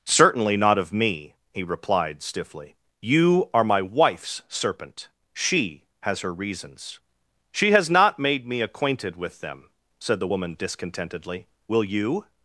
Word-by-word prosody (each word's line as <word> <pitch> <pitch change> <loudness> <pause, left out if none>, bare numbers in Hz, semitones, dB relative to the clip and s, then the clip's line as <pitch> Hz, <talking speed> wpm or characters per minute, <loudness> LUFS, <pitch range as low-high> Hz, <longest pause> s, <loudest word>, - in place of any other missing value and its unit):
"Certainly 105 -4 +5
not 105 0 +5
of 95 -3 -2
me," 105 -9 -1 0.2
he - - -6
replied 75 -1 -2
stiffly; 75 0 -9 0.3
"you 165 - +4
are 115 - +5
my 100 -3 +2
wife's 95 0 +1
serpent. - - -6 0.2
She - - 0 0.2
has - - -3
her 90 - -5
reasons." 85 -8 -9 0.5
"She 205 +1 +3
has 205 -6 +6
not 185 0 +6
made 140 -3 0
me 125 -1 -3
acquainted 125 - -3
with 90 - -10
them," - - -12 0.3
said - - -2
the - - -3
woman 90 -4 -4
discontentedly. 90 +3 -8 0.2
"Will 110 0 +2
you?" 105 +1 -3
105 Hz, 145 wpm, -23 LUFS, 90-135 Hz, 0.5 s, has